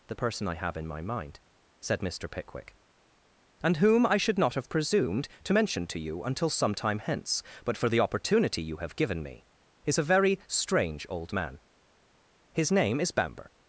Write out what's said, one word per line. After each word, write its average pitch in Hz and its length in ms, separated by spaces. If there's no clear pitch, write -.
'The 110 80
person 110 340
I 85 60
have 82 240
in 80 100
my 78 140
mind,' 90 380
said - 200
Mister - 260
Pickwick, - 480
'and 165 160
whom 220 280
I 202 100
should 208 220
not 156 160
have - 160
presumed 147 580
to 190 100
mention 196 360
to 85 120
you 78 240
until 131 260
some 107 260
time 107 240
hence, - 420
but 117 140
for 120 120
the 113 100
opportunity 117 640
you 80 160
have 82 180
given 95 280
me, 64 220
is 147 120
a 160 60
very 190 440
strange 85 640
old 85 240
man. 78 280
His 160 180
name 143 280
is 170 120
Bamber. - 400